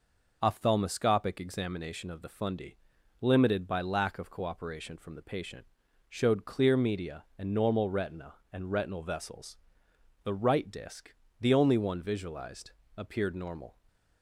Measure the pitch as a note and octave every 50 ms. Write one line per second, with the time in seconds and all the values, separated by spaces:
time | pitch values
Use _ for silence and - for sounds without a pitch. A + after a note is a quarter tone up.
0 | _ _ _ _ _ _ _ _ A2 G#2+ - - - A#2 A2 G#2+ G2 F2+ - -
1 | - A2+ G#2+ G#2 - G2 F2+ - F#2 F2+ - G#2 F#2 F2+ F2+ E2+ E2 D#2+ E2 -
2 | - F2+ E2+ E2 E2 D#2+ - - G#2 G2 F#2+ E2+ - - - _ _ _ _ _
3 | _ _ _ _ A#2 B2 C3 C3 B2+ A#2 G#2 F#2+ F2+ F#2 F#2+ F2+ F2+ F#2 G2 G2+
4 | G2 F#2+ - - F2 - - - F#2+ E2+ E2 - F2 E2 D#2+ D#2 - - E2 D#2
5 | - E2+ D#2+ D2 - - - F#2+ F2 - - - - _ _ _ _ _ _ _
6 | _ _ - - B2+ A#2 A2 G2 - - - - C3 C3 C3 C3 B2 A2+ G#2+ F#2
7 | F2+ D#2 C#2+ D2+ - _ _ - F#2+ G2 G2+ G#2+ A2 A2+ A2+ A2 G#2+ G2 F#2 G2
8 | F#2 D#2 D#2 E2 D2 D2 - _ _ _ - F#2+ F#2 F#2 G2 G#2 G2 - G2 F2
9 | D#2+ F2+ E2+ D#2 - - - - - - - - _ _ _ _ _ _ _ _
10 | _ - _ _ _ G#2 G2+ G2 A2+ B2 C#3 D3+ - G#2 - - - - - -
11 | _ - _ _ _ _ _ _ A2 B2 B2+ C#3 C#3+ C#3 B2+ A2+ G#2 F#2+ F2+ F2
12 | E2+ G2+ G#2 G2 F2+ F2 D#2 C#2 B1+ B1 - - - - - _ _ _ - -
13 | G2+ _ - A#2 G#2 F#2+ E2+ F#2 F2+ F2 E2+ D#2 C2 A#1+ _ _ _ _ _ _
14 | _ _ _ _